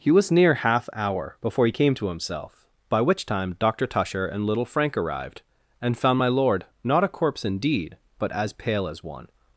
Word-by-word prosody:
He -, -, +2 dB
was 195 Hz, -2 st, +6 dB
near 170 Hz, -2 st, +7 dB
half 120 Hz, 0 st, +1 dB
hour 100 Hz, -3 st, -4 dB
before 120 Hz, -, +2 dB
he -, -, +2 dB
came 145 Hz, +3 st, +3 dB
to 105 Hz, -, -4 dB
himself, 85 Hz, -2 st, -8 dB, 0.2 s
by -, -, +2 dB
which -, -, +2 dB
time 95 Hz, -2 st, -4 dB
Doctor 110 Hz, +4 st, +1 dB
Tusher 95 Hz, -5 st, -2 dB
and 105 Hz, +2 st, -4 dB
little 110 Hz, +3 st, 0 dB
Frank 150 Hz, +4 st, -1 dB
arrived, 80 Hz, -3 st, -5 dB, 0.4 s
and 120 Hz, -1 st, -1 dB
found 130 Hz, 0 st, +3 dB
my 130 Hz, -1 st, +3 dB
lord 130 Hz, +1 st, +2 dB, 0.2 s
not 145 Hz, +8 st, +3 dB
a 200 Hz, -, +4 dB
corpse 160 Hz, -8 st, -2 dB
indeed, 95 Hz, -, -2 dB, 0.2 s
but -, -, -2 dB
as 105 Hz, 0 st, -3 dB
pale 105 Hz, -4 st, -2 dB
as -, -, -10 dB
one. -, -, -13 dB
120 Hz, 200 wpm, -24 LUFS, 100-135 Hz, 0.4 s, near